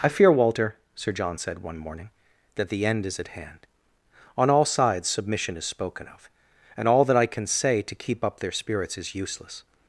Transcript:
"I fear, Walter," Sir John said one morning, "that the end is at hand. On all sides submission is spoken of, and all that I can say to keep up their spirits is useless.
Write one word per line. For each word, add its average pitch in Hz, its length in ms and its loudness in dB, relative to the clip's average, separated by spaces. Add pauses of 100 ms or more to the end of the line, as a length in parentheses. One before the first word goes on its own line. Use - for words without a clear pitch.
"I 147 60 4
fear, 190 220 8
Walter," 113 460 2 (180)
Sir - 160 -4
John 92 260 -4
said 87 240 -8
one 82 180 -10
morning, 80 320 -12 (460)
"that 101 140 -2
the 101 160 -2
end 107 200 0
is 95 140 -6
at - 100 -10
hand. 78 380 -16 (720)
On 131 120 4
all 147 140 6
sides 113 460 0
submission 101 480 -4
is 80 80 -10
spoken - 420 -8
of, - 220 -20 (480)
and 110 100 0
all 127 160 6
that 123 140 4
I 120 80 6
can 110 200 -8
say 117 360 0
to - 140 -10
keep - 280 -4
up 104 160 -4
their 95 120 -4
spirits 98 460 -6
is 87 160 -12
useless. - 520 -10 (220)